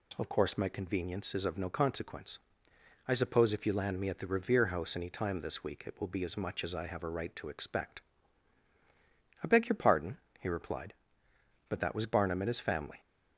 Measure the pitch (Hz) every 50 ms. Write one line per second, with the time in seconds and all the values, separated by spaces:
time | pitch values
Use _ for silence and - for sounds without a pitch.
0 | _ _ - - 110 - - - 98 87 - - 98 92 - - 95 85 104 92
1 | 85 90 90 101 - - - 98 92 92 82 98 95 92 - - 143 131 - -
2 | - - - 73 - - - - _ _ _ _ _ - _ _ - - - _
3 | _ - 127 110 123 - - 120 117 107 104 104 - 110 95 101 95 101 92 92
4 | 98 98 90 - - 87 92 95 92 - 123 127 117 92 90 90 82 - - 90
5 | 87 87 - - 110 101 95 87 - 80 82 - - 76 73 - - - - -
6 | - 90 92 98 90 82 - 107 95 90 - - - 85 87 82 85 85 82 80
7 | 85 82 82 85 82 85 _ - - 76 71 - - - - 98 76 - _ -
8 | _ _ _ _ _ _ _ _ _ _ _ _ _ _ _ _ _ _ _ _
9 | _ _ _ _ _ _ _ _ - 160 226 233 226 - 226 - - 113 87 78
10 | 71 90 139 - _ _ _ - - 92 85 82 - - - - - 104 - _
11 | _ _ _ _ _ _ _ _ _ _ _ _ _ _ - - - - - 107
12 | 110 110 - 107 101 92 90 92 98 113 120 - - - 92 78 73 - - -
13 | _ _ _ _ _ _ _